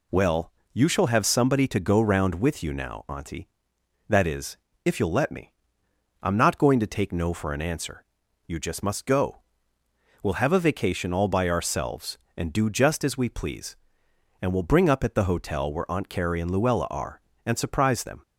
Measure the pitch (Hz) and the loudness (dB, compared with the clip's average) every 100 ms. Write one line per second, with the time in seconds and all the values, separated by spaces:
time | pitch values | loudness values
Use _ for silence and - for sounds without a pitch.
0 | _ 92 95 80 85 _ _ - 156 - | _ 0 2 0 -4 _ _ 0 2 2
1 | 160 117 101 - 123 139 135 104 85 104 | 2 2 2 2 2 2 0 0 2 4
2 | 110 95 95 87 131 - 78 69 65 53 | 4 4 2 2 -2 0 -6 -6 -8 -10
3 | - 69 69 71 - _ _ _ _ _ | -10 -10 -10 -12 -14 _ _ _ _ _
4 | - 101 85 69 69 - _ _ 175 - | 2 2 2 -2 -8 -16 _ _ -4 -2
5 | 92 101 151 64 - _ _ _ _ _ | 0 0 -2 -6 -16 _ _ _ _ _
6 | _ _ 92 101 151 - 143 131 107 - | _ _ -2 4 2 4 4 4 2 -2
7 | 101 87 85 85 78 71 85 82 - - | -2 0 -2 -2 -4 -4 -4 -6 -8 -14
8 | _ _ _ _ - 82 82 80 98 - | _ _ _ _ -8 -6 -6 -4 -4 -4
9 | - 135 - - _ _ _ _ _ _ | 0 0 0 -6 _ _ _ _ _ _
10 | _ _ 101 92 135 190 165 - 98 87 | _ _ -4 0 2 4 2 0 -2 -2
11 | 92 90 101 92 92 85 - 92 62 - | -2 0 2 2 2 0 -2 -4 -4 -6
12 | - - _ - 85 104 110 101 139 156 | -12 -14 _ -8 -4 0 -2 2 2 2
13 | 147 - 120 - 82 58 - - _ _ | -4 -2 -4 -4 -8 -8 -14 -18 _ _
14 | _ _ _ _ 92 92 87 156 185 131 | _ _ _ _ -2 -2 2 4 4 2
15 | 120 - 95 87 - 76 71 76 - 90 | 0 0 0 0 -2 -4 -4 -4 -4 -4
16 | - - 87 85 85 95 120 110 67 71 | -4 -4 -2 -2 -2 0 2 0 -2 -6
17 | - - _ _ - 117 - - 135 120 | -8 -12 _ _ -4 -4 -2 0 2 0
18 | - 87 _ | -4 -14 _